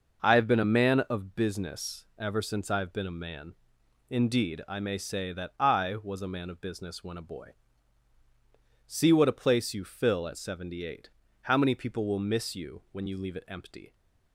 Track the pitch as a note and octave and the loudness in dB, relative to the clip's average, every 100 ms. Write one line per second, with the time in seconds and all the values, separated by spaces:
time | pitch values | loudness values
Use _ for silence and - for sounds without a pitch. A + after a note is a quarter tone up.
0 | _ _ G#2 A#2+ A2+ A#2 G#2+ A2+ B2+ C3 | _ _ 6 6 6 4 6 6 6 4
1 | - A2+ F#2+ A2 A2 G2+ F2 - - - | 2 -4 -4 -2 0 0 -6 -6 -10 -12
2 | _ _ G#2+ G#2+ G#2 G#2 F#2+ G2+ F#2 G#2 | _ _ -4 -4 -2 -6 -2 -2 -2 -6
3 | F#2+ E2+ E2+ D#2+ D#2+ - _ _ _ _ | -6 -6 -10 -10 -14 -18 _ _ _ _
4 | _ B2+ A#2+ B2 F#2 D#2+ - G2 G2+ G2 | _ 0 2 2 0 -4 -8 -6 -4 -6
5 | - G2 F#2 F2 F2+ - C#3 A2 F#2 G#2+ | -4 -4 -4 -6 -10 0 2 4 0 -4
6 | G2+ F#2+ F#2+ F#2 F2 F2 F#2+ E2+ F2 - | -8 -6 -6 -6 -8 -8 -10 -8 -12 -12
7 | F2+ E2+ D#2+ D#2 C#2+ _ _ _ _ _ | -12 -12 -12 -14 -14 _ _ _ _ _
8 | _ _ _ _ _ _ _ _ _ - | _ _ _ _ _ _ _ _ _ 2
9 | D#3 D#3+ C#3 - C3+ A#2+ - G#2 F2+ - | 6 8 6 4 2 2 2 -8 -10 0
10 | B2+ F#2 E2 - - F2 F2+ F2 E2+ - | 0 2 -4 -8 -10 -8 -8 -8 -8 -10
11 | - _ _ _ - C3 C#3 A#2+ A#2+ A#2 | -18 _ _ _ 0 4 4 2 -4 -2
12 | G#2 G2 G2+ A2+ - F#2+ D2 D#2+ _ G2 | 0 0 0 0 -2 -8 -10 -14 _ -8
13 | G2 F#2+ F#2+ E2+ - F#2 - - G1+ _ | -6 -6 -6 -8 -10 -14 -14 -20 -20 _
14 | _ _ _ | _ _ _